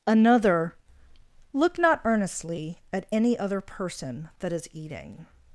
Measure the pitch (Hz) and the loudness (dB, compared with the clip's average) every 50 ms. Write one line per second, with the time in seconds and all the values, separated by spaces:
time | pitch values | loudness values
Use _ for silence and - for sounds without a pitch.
0 | _ 214 220 220 220 233 247 240 208 202 175 165 165 170 - - _ _ - - | _ 4 4 6 8 6 6 6 4 4 2 2 0 -4 -8 -18 _ _ -20 -20
1 | - - - - - _ _ - - _ - 269 262 247 - - 349 - - - | -20 -20 -20 -20 -20 _ _ -20 -20 _ 0 0 0 2 2 2 2 2 2 2
2 | - 226 226 214 196 180 - - - 165 170 147 156 160 175 _ _ _ - 190 | 0 0 0 0 -2 -4 -6 -10 -10 -10 -8 -8 -8 -10 -12 _ _ _ -8 -8
3 | - _ - 220 226 240 240 - 202 190 202 196 - - - - 190 170 - - | -6 _ -2 0 2 2 0 0 -2 -4 -4 -6 -8 -10 -10 -8 -8 -8 -8 -10
4 | 170 131 120 139 160 160 _ _ - 180 170 165 156 - - 160 156 151 147 82 | -10 -10 -10 -10 -12 -14 _ _ -8 -6 -6 -6 -8 -12 -16 -16 -14 -14 -14 -14
5 | - - - - 160 _ _ _ _ _ | -14 -16 -18 -20 -20 _ _ _ _ _